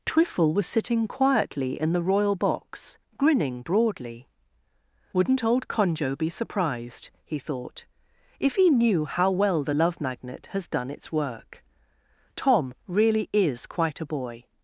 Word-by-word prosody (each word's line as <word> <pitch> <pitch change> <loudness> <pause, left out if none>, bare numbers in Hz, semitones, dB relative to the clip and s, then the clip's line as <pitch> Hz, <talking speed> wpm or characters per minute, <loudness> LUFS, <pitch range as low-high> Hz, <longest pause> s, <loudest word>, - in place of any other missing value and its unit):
Twiffle 180 - +3
was 205 +3 +1
sitting 225 0 +2
quietly 265 - +1
in 160 +2 0
the 175 - +1
Royal 200 +3 +2
Box, - - -2 0.2
grinning 245 - +2
broadly. 135 - -1 0.9
"Wouldn't 245 +8 +2
old 240 +3 +1
Conjo 160 - 0
be 160 0 -1
surprised," 150 - -3
he 155 - -5
thought, 130 -2 -7 0.5
"if 275 - +1
he 375 -2 +6
knew 230 - +3
how 180 +4 +1
well 190 -4 +2
the 145 +1 -2
Love 165 +4 +1
Magnet 130 -2 -7
has 195 -2 -2
done 125 -3 -3
its - - -8
work? 145 -7 -5 0.7
Tom 195 - +2
really 215 +3 +2
is 155 -13 +2
quite 165 -2 -2
a - - -3
boy!" 125 -5 -6
175 Hz, 145 wpm, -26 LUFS, 140-220 Hz, 0.9 s, he